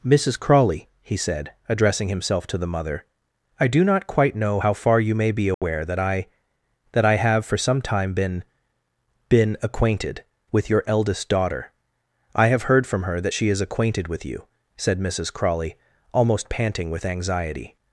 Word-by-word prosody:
"Missus 140 -1 +4
Crawley," 140 -7 +3
he - - -4
said, 75 0 -4 0.2
addressing 105 -2 +2
himself 95 -1 -2
to - - -3
the 90 -1 -4
mother, 80 -3 -6 0.5
"I 130 - +4
do 145 +8 +4
not 195 0 +2
quite 140 -5 +2
know 105 -2 0
how 105 +1 +2
far 115 +2 +3
you 110 0 +1
may 110 0 +1
be 105 -2 -1
aware 80 -4 -2
that 90 +1 -5
I, 95 0 -1 0.6
that 115 -2 +3
I 110 0 +6
have 110 -1 +2
for 105 - -1
some 130 +3 +1
time 95 -4 -2
been, 90 -1 -2 0.8
been 110 -3 +4
acquainted 110 -1 -2 0.3
with 110 0 +1
your 110 - +3
eldest 105 -3 0
daughter." 95 -3 -1 0.6
"I 110 +1 +5
have 125 -1 +3
heard 130 0 +4
from 100 -2 -2
her 90 -1 -3
that - - -2
she 110 - 0
is 100 -1 +1
acquainted 100 -3 -2
with 80 - -7
you," - - -9 0.3
said 95 -1 -1
Missus 90 -3 -3
Crawley, 80 -2 -3 0.3
almost 115 -4 +2
panting 105 -8 -3
with 80 +4 -6
anxiety. 90 -5 -5
105 Hz, 175 wpm, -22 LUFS, 90-115 Hz, 0.8 s, I